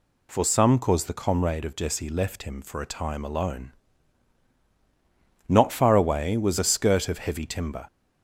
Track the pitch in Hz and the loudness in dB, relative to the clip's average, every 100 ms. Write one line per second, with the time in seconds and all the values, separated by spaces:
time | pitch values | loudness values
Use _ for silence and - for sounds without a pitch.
0 | _ _ _ - 87 - 113 131 123 87 | _ _ _ -4 0 4 4 4 4 0
1 | - - - 85 87 80 76 - 80 - | 0 -6 -2 0 0 -2 -6 -6 -6 -6
2 | 78 85 95 - - 67 - 76 73 - | -6 -4 -4 -6 -12 -12 -10 -10 -10 -8
3 | 80 76 71 78 90 67 65 _ _ _ | -6 -6 -6 -4 -4 -6 -14 _ _ _
4 | _ _ _ _ _ _ _ _ _ _ | _ _ _ _ _ _ _ _ _ _
5 | _ _ _ _ - 98 127 - 123 107 | _ _ _ _ 4 4 4 4 6 6
6 | 82 73 80 113 104 90 92 - 107 95 | 4 0 -2 0 0 0 -2 0 2 2
7 | - 87 - 80 80 - 80 65 62 _ | 0 -4 -4 -6 -8 -6 -6 -8 -14 _
8 | _ _ | _ _